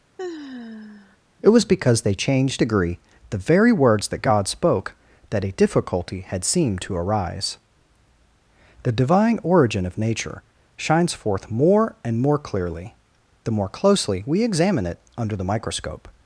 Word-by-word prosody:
It -, -, +5 dB
was 225 Hz, 0 st, +7 dB
because 130 Hz, -, +2 dB
they 100 Hz, -2 st, 0 dB
changed 130 Hz, +4 st, 0 dB
degree 90 Hz, -6 st, 0 dB, 0.3 s
the 105 Hz, -, -5 dB
very 185 Hz, -, +5 dB
words 120 Hz, -, +3 dB
that -, -, -3 dB
God 105 Hz, -2 st, +2 dB
spoke -, -, -1 dB, 0.4 s
that 100 Hz, -, -3 dB
a 95 Hz, -, -4 dB
difficulty 95 Hz, -, -1 dB
had 95 Hz, 0 st, -8 dB
seemed 120 Hz, -, +1 dB
to 100 Hz, -, -6 dB
arise. 90 Hz, +1 st, -3 dB, 1.2 s
The 125 Hz, -, -1 dB
Divine 190 Hz, -, +3 dB
origin 125 Hz, -, +3 dB
of 90 Hz, -, -9 dB
nature 110 Hz, 0 st, -4 dB, 0.3 s
shines 165 Hz, +2 st, +1 dB
forth 100 Hz, -2 st, -5 dB
more 190 Hz, -, +3 dB
and 115 Hz, 0 st, -3 dB
more 145 Hz, +3 st, +2 dB
clearly 90 Hz, -, -8 dB, 0.5 s
the 115 Hz, -, -4 dB
more 100 Hz, -3 st, -2 dB
closely 105 Hz, -, +1 dB
we 175 Hz, +10 st, +1 dB
examine 180 Hz, -, +1 dB
it 85 Hz, -, -8 dB, 0.2 s
under 110 Hz, -2 st, -4 dB
the 95 Hz, -, -7 dB
microscope. 105 Hz, +4 st, -6 dB
115 Hz, 145 wpm, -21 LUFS, -, 1.2 s, was